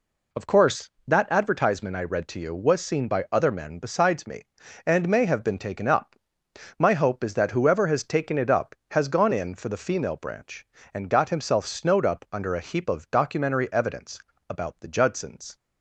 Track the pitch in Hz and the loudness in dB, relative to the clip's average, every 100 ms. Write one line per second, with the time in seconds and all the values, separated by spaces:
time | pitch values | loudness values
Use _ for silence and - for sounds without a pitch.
0 | _ _ _ - - 196 160 - - _ | _ _ _ -12 4 6 6 2 -12 _
1 | - 165 214 185 214 185 117 101 98 92 | 0 0 2 0 0 0 0 0 -4 -6
2 | 87 90 82 92 82 85 117 180 - 156 | -4 -4 -4 -10 -8 -2 0 0 0 -4
3 | 120 98 - 110 147 92 76 85 117 - | 0 -2 0 0 0 -2 -10 -12 -8 0
4 | 175 175 - - _ _ - - - 175 | 2 0 -8 -14 _ _ -20 -8 0 2
5 | 175 214 214 123 113 98 104 92 110 147 | 2 2 2 0 0 -2 -6 -4 0 0
6 | - _ _ _ _ - - _ 170 175 | -2 _ _ _ _ -20 -20 _ 2 4
7 | 143 123 113 110 104 120 139 185 185 147 | 2 0 -4 0 0 4 4 4 2 0
8 | - 156 160 147 123 120 - - _ 156 | 0 -2 0 -2 2 2 0 -14 _ 0
9 | 139 165 214 117 90 92 113 101 - 185 | 2 2 2 2 -2 -6 -6 -6 -4 -2
10 | 107 78 69 52 - - _ _ - 101 | -2 -4 -8 -10 -14 -20 _ _ -12 -10
11 | 95 117 156 165 - 113 - - 160 196 | 2 2 2 -4 0 0 0 -4 0 2
12 | 117 85 - 104 95 87 - 170 175 82 | 2 -2 -6 -6 -4 -4 -4 -4 -2 -4
13 | - 120 143 156 139 135 127 113 120 64 | 0 0 0 -2 -2 -2 0 0 -2 -6
14 | - - _ _ _ 92 82 - 82 113 | -14 -18 _ _ _ -8 -8 -8 -8 0
15 | 127 - 71 58 - - _ _ | 0 0 -14 -16 -20 -20 _ _